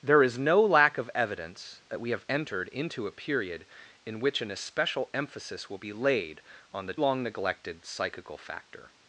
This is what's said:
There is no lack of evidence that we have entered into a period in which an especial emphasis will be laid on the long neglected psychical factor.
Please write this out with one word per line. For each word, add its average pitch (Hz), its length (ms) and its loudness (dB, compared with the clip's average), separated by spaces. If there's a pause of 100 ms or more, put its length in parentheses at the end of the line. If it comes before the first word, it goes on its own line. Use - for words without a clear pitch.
There 143 200 8
is 123 120 4
no 156 280 6
lack 151 340 6
of 117 160 -6
evidence 95 760 -4
that - 120 -8
we 117 80 -4
have 110 180 -4
entered 123 420 -4
into 131 360 -6
a 95 60 -6
period 95 560 -6 (360)
in 110 160 -8
which 139 220 0
an 113 80 -4
especial 135 640 -4
emphasis 123 560 -6
will 98 80 -10
be 104 160 -10
laid 107 480 0 (320)
on 95 140 -6
the 92 100 -6
long 135 260 2
neglected 95 640 -4
psychical 90 500 -6
factor. - 560 -16 (160)